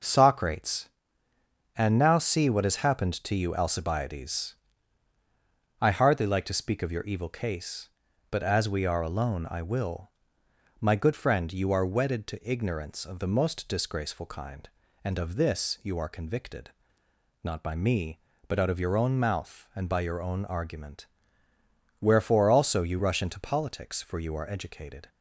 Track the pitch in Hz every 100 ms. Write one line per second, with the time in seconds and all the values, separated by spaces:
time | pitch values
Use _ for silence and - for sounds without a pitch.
0 | - - 135 131 82 82 - - - _
1 | _ _ _ _ _ _ _ - 110 113
2 | 151 165 - 160 143 101 98 - 143 131
3 | 92 - - 98 87 82 85 - 85 78
4 | 67 71 65 - - - _ _ _ _
5 | _ _ _ _ _ _ _ _ 110 92
6 | 135 151 104 98 - 98 - 107 82 85
7 | 101 95 85 - 117 90 - - - _
8 | _ _ _ 107 92 104 107 98 92 85
9 | 82 92 120 92 82 85 85 123 95 85
10 | 92 _ _ _ _ _ _ _ 107 104
11 | 151 143 139 101 85 92 95 95 92 104
12 | 135 123 - - 113 123 104 80 76 -
13 | - 92 92 110 160 - - 92 - 80
14 | 76 - 85 - 69 71 - _ _ _
15 | 98 90 85 98 160 - - - 101 85
16 | 78 - 80 117 - 67 - _ _ _
17 | _ _ _ _ 87 80 80 80 104 117
18 | 80 - _ _ _ 92 92 90 90 101
19 | 127 131 117 87 - - - - 90 90
20 | 87 87 90 92 101 90 82 80 73 71
21 | - _ _ _ _ _ _ _ _ _
22 | 104 110 - 110 104 127 143 - 87 90
23 | 95 87 90 - - 147 151 - - -
24 | - 87 80 78 78 101 92 - 76 69
25 | - _